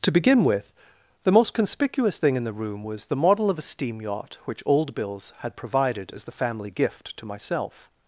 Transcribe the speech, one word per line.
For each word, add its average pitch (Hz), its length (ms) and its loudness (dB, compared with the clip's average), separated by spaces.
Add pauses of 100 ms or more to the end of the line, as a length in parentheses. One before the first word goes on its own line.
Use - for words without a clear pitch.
To - 80 4
begin 208 320 6
with, 104 300 0 (520)
the 185 60 4
most 226 220 6
conspicuous 233 640 0
thing 139 180 2
in 123 80 -2
the 113 100 -4
room 104 320 -6
was 107 240 -8
the 135 100 -2
model 202 340 4
of 160 80 -2
a 151 40 -10
steam 113 380 -6
yacht 107 440 -6
which - 200 -8
Old 143 300 2
Bills 101 440 -6
had - 180 -8
provided 120 560 -2
as - 100 -12
the - 80 -12
family 113 400 -6
gift - 460 -4
to - 80 -14
myself. 107 640 -8 (180)